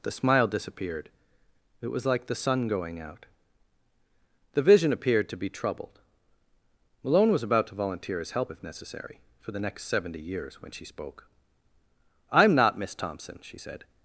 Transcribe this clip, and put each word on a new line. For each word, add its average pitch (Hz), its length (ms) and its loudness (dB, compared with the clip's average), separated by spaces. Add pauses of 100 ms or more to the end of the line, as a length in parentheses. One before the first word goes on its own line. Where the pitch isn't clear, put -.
The 110 80 -4
smile 131 360 4
disappeared. 95 640 -6 (680)
It 117 80 -8
was 117 180 -4
like 127 200 0
the 127 100 -4
sun 131 320 0
going 85 320 -4
out. 80 280 -14 (1300)
The 143 80 2
vision 165 300 8
appeared 113 380 2
to - 80 -8
be 92 120 -6
troubled. - 500 -6 (1040)
Malone 185 280 4
was 143 120 2
about 110 240 2
to - 80 -16
volunteer 95 440 -4
his 82 120 -8
help 127 200 -4
if - 120 -14
necessary, - 580 -14 (200)
for - 100 -10
the 104 80 -8
next 101 260 -6
seventy 85 360 -4
years 82 420 -8
when - 80 -14
she - 140 -14
spoke. - 440 -12 (1000)
"I'm 185 240 8
not 117 240 4
Miss 101 160 -6
Thompson," - 480 -10
she - 160 -18
said. - 300 -14 (180)